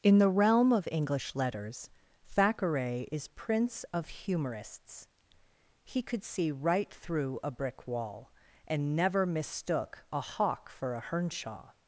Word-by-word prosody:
In 200 -1 +10
the 200 -1 +9
realm 225 +6 +7
of 210 -7 +2
English 145 -5 -1
letters, 120 -4 -4 0.3
Thackeray 155 - +2
is 150 -2 -4
prince 230 +1 -1
of 170 -2 -2
humorists. 135 - -5 0.8
He 255 - -2
could 235 -3 -5
see 175 -7 -1
right 170 +7 +1
through 150 -6 -3
a 145 - -2
brick 135 0 -6
wall, 115 -4 -6 0.3
and 145 -1 0
never 190 +3 +3
mistook 155 -6 -3
a - - 0
hawk - - -1
for 125 -2 -5
a 115 - -6
hernshaw. 170 +5 -4
160 Hz, 135 wpm, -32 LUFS, 130-195 Hz, 0.8 s, In